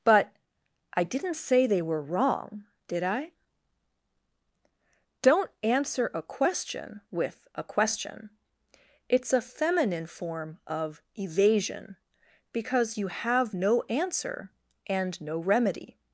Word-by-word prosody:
"But 215 -3 +6 0.6
I 175 - +3
didn't 275 - -3
say 260 -5 +5
they 200 -6 +2
were 160 -2 -2
wrong, 210 - -1 0.2
did 175 0 -3
I?" 250 - -2 1.9
"Don't 325 +8 +6
answer 250 +2 +2
a 165 - -3
question 275 - -2
with - - -4
a - - -5
question. 215 0 -1 0.8
It's 250 +1 +4
a 255 - +5
feminine 250 - 0
form 165 -1 -8
of 160 0 -5
evasion, 200 +1 +1 0.5
because 235 -1 0
you 200 -2 -2
have 235 +3 0
no 200 +6 +2
answer 370 - -2 0.3
and 190 -3 -2
no 155 +1 -5
remedy. 200 +3 0
215 Hz, 110 wpm, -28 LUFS, 175-255 Hz, 1.9 s, But